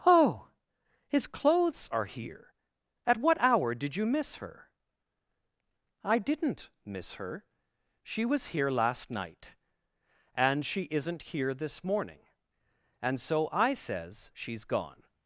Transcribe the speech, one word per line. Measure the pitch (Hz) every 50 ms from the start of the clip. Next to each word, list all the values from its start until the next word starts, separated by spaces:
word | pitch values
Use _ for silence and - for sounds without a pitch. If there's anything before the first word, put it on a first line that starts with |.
| -
"Oh, | 359 359 339 311 214 131 104 - - _ _ _ _ _ _ _ _ _ _ _
his | _ - 285 -
clothes | - - - - 285 330 359 349 339 - - - -
are | - 113 104
here. | 90 - 123 113 - - - - _ _ _ _ _ _ _ _ _ _ _ _
At | - 240
what | 226 240 320 330 -
hour | - 254 254 196 135 117 120
did | 117 139 143 135
you | 185 214
miss | 226 262 311 277 - -
her?" | - 104 85 78 - - _ _ _ _ _ _ _ _ _ _ _ _ _ _ _ _ _ _ _ _ _ _ _ _ _ _ _ -
"I | 208 220 240
didn't | 202 277 311 - 330 277 151 - - - _ _ _
miss | 104 98 95 87 - -
her. | - 101 92 123 202 _ _ _ _ _ _ _ _ _ _ _ _ _
She | - - 220 226
was | 240 285 277 -
here | - - 151 139 139
last | 131 123 110 120 127 - - -
night, | - 104 90 82 82 _ - - - _ _ _ _ _ _ _ _ _ _ _ _ _ _ _ _
and | 123 127 135 139 147 143
she | - - 196 180 -
isn't | 156 151 135 165 175 156 - - -
here | 147 131 135 131
this | 131 156 - - - -
morning, | 185 202 208 147 90 78 - _ _ _ _ _ _ _ _ _ _ _ _ _ _ _ _
and | - 127 131 123
so | - - 160 156 156 -
I | - 175 220 262 277
says | - - - 107 87 82 85 104 - - - _
she's | - - - 117 110 -
gone." | - 131 104 85 73 67 - _ _ _ _ _